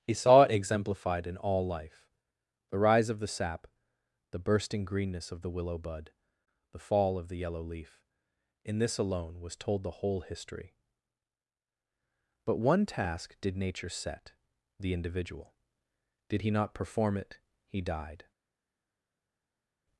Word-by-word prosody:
He 115 - +2
saw 125 +5 +11
it 135 - +4
exemplified 100 -4 -1
in 90 +1 -7
all 95 -2 0
life. 80 -3 -8 0.6
The 95 - -2
rise 110 +2 +7
of 115 -3 -3
the 105 - -4
sap, 85 -5 -4 0.6
the - - -7
bursting 105 +2 +1
greenness 95 -3 -4
of 90 -2 -10
the 90 - -6
willow 85 -1 -5
bud, 80 -2 -10 0.6
the - - -15
fall 100 -3 +2
of 85 -2 -8
the 90 -1 -9
yellow 85 -2 -5
leaf 80 -1 -11 0.7
in 105 - -4
this 115 +1 +1
alone 90 -3 -3
was 85 0 -10
told 100 -2 -2
the 85 -5 -8
whole 100 -2 -1
history. - - -12 1.7
But - - +1
one 155 - +5
task 90 - -5
did 95 -2 -3
Nature 95 -1 -4
set - - -8 0.5
the 95 -2 -2
individual. 90 0 -6 0.7
Did 105 -2 -1
he 110 - +1
not 105 -1 0
perform 100 +1 0
it, 95 - -11 0.3
he 100 - -5
died. 80 -4 -7
95 Hz, 145 wpm, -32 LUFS, 85-105 Hz, 1.7 s, saw